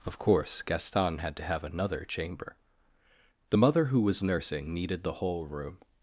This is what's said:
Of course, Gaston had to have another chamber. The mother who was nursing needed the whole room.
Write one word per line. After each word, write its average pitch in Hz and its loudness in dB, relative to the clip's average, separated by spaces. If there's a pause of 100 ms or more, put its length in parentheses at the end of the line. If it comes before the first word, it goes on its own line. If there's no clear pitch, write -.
Of - -6
course, - 2
Gaston 85 0
had 80 -6
to - -10
have 85 -2
another 82 -4
chamber. 82 -8 (960)
The 113 4
mother 147 6
who 131 4
was 101 2
nursing 82 -2
needed 87 -2
the 85 -2
whole 87 -4
room. 73 -8 (240)